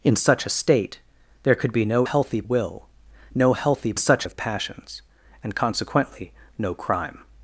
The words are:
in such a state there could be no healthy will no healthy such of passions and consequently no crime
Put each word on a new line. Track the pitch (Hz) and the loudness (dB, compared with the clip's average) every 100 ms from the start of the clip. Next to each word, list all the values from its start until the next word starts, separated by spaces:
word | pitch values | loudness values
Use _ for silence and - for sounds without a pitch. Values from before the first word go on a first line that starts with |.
in | 151 | 2
such | 110 - 131 - | 2 2 2 0
a | |
state | - - 131 95 - _ _ _ _ | -2 2 2 0 -12 _ _ _ _
there | 135 | 2
could | 123 123 | 2 2
be | 113 | 0
no | 107 117 | 2 2
healthy | 127 147 135 113 | 2 0 0 -4
will | 104 123 92 90 - _ - - - | -2 -2 -2 -10 -20 _ -20 -20 -8
no | 131 127 | 2 2
healthy | 123 143 139 113 101 | 4 0 0 -2 -2
such | - 135 | 2 2
of | - - | 2 -8
passions | 117 104 - - - - _ _ _ - | -6 -6 -8 -12 -18 -20 _ _ _ -12
and | 110 | -8
consequently | - 120 - 107 143 - - 92 - - - | -2 -2 -2 -2 -2 -2 -10 -16 -16 -20 -6
no | 98 | -6
crime | 87 - 92 82 - - - | -4 -2 -2 -4 -12 -20 -20